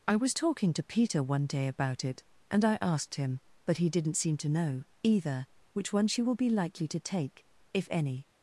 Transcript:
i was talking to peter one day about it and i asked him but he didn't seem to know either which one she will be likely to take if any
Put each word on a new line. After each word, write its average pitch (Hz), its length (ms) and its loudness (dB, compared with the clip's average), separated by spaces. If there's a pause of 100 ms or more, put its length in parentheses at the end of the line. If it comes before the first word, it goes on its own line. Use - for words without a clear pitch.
i 208 80 4
was 247 200 0
talking 269 420 2
to 160 80 -2
peter 208 400 0
one 139 240 0
day 139 200 -2
about 131 380 -2
it 131 180 -6 (280)
and 208 140 4
i 220 160 2
asked 170 360 0
him 131 240 -2 (240)
but 165 140 0
he 170 100 4
didn't 156 260 0
seem 156 240 0
to 147 100 -2
know 147 360 0 (180)
either 156 440 2 (260)
which 202 200 -4
one 208 140 2
she 233 160 0
will 240 140 0
be 254 120 2
likely 175 380 0
to 170 120 -4
take - 460 -4 (280)
if 185 180 -2
any 139 380 -2 (140)